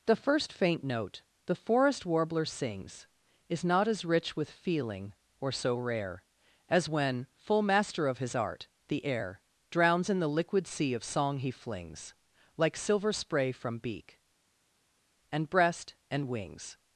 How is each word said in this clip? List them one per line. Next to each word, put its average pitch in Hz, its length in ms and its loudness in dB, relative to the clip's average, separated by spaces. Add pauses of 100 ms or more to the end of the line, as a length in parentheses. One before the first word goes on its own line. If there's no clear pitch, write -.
The 226 80 6
first 285 360 0
faint 170 320 2
note 120 380 -4 (240)
the 180 100 0
forest 254 500 2
warbler 165 400 2
sings 110 600 -8 (420)
Is 165 140 -2
not 180 240 4
as 220 160 -2
rich 165 320 0
with 151 140 -2
feeling, 110 640 -4 (260)
or 135 120 -2
so 123 240 0
rare 110 500 -4 (420)
As 160 220 2
when, 139 480 0
full 214 260 2
master 196 460 2
of 131 120 0
his 127 140 -4
art, 104 340 -2 (200)
the 147 160 -2
air 110 380 -4 (280)
Drowns 170 400 4
in 190 100 2
the 156 100 0
liquid 165 380 0
sea 135 260 -2
of 113 100 -4
song 143 360 0
he 127 120 -2
flings 87 600 -10 (420)
Like 160 220 0
silver 208 340 0
spray 135 400 0
from 117 260 -6
beak, - 440 -10 (1120)
and 151 180 -2
breast, 175 440 2 (160)
and 143 180 -2
wings. 101 500 -8 (180)